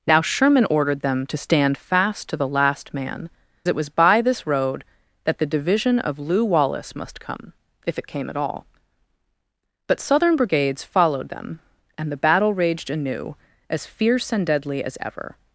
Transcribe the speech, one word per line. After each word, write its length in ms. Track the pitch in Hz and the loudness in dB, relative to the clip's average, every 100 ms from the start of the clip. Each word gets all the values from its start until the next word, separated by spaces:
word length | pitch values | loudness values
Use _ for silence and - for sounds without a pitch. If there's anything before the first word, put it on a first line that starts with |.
| - | 4
Now 140 | 160 | 4
Sherman 440 | - - 277 277 | 4 2 4 4
ordered 360 | 220 151 143 139 | 4 2 0 0
them 260 | 139 131 135 | -2 -2 -4
to 100 | 147 | -8
stand 400 | - 156 139 139 | 0 2 2 0
fast 500 | - 185 202 208 - | 0 0 0 -4 -10
to 80 | 156 | -4
the 100 | 135 | -2
last 460 | 143 139 139 - | 2 2 0 -8
man, 360 | 135 131 - 165 _ _ _ 180 | -8 -8 -8 -12 _ _ _ -4
it 80 | |
was 140 | 170 147 | -2 -2
by 320 | - 170 220 | 4 6 6
this 260 | 233 247 156 | 2 -2 -2
road 360 | 139 135 135 - _ _ _ | 0 0 -4 -12 _ _ _
that 120 | - 151 | -4 -2
the 80 | |
division 540 | 147 151 147 214 254 247 | 0 0 0 0 2 0
of 200 | - 143 | 0 -6
Lew 240 | 147 185 | -2 0
Wallace 520 | 226 165 139 143 - | 2 2 2 -2 -8
must 240 | - - - | -10 -10 -12
come, 340 | - - - _ _ _ | -12 -12 -14 _ _ _
if 140 | - - | -6 -6
it 80 | - | -8
came 220 | 190 147 | -8 -6
at 80 | 147 | -4
all. 280 | 147 - _ _ _ _ _ _ _ _ _ _ _ _ | -6 -8 _ _ _ _ _ _ _ _ _ _ _ _
But 140 | - - | -4 -4
Southern 360 | - 285 339 | 2 2 4
brigades 480 | 311 233 147 139 139 | 2 2 2 0 -2
followed 460 | - 190 165 139 139 | -4 2 2 0 -8
them 320 | - - 160 _ _ _ - | -10 -10 -12 _ _ _ -8
and 140 | 156 | -6
the 60 | 143 | 0
battle 340 | 156 175 214 | 2 4 2
raged 380 | 190 170 165 - | 2 0 -2 -4
anew, 460 | 151 139 110 - 151 _ _ _ | -4 -4 -6 -8 -12 _ _ _
as 160 | 156 - | -8 -8
fierce 440 | _ 220 247 - | _ 0 0 0
and 160 | 220 165 | -2 0
deadly 380 | 151 143 139 | 0 -2 -4
as 140 | - - | -4 -6
ever. 380 | 110 - - - _ | -10 -10 -14 -14 _